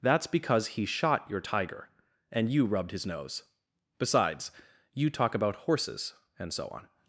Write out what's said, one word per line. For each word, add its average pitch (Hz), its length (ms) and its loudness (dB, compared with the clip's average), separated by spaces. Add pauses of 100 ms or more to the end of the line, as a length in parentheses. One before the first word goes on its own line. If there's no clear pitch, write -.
That's 143 260 2
because 127 400 2
he - 180 -2
shot - 440 0
your 98 120 -2
tiger, - 480 -4 (420)
and 113 180 2
you 139 160 4
rubbed 98 260 0
his 92 140 -6
nose. 76 380 -8 (540)
Besides, 92 540 2 (420)
you 147 160 0
talk 123 240 0
about 104 340 -2
horses, - 460 -2 (240)
and 87 160 -8
so 64 160 -6
on. - 200 -14 (180)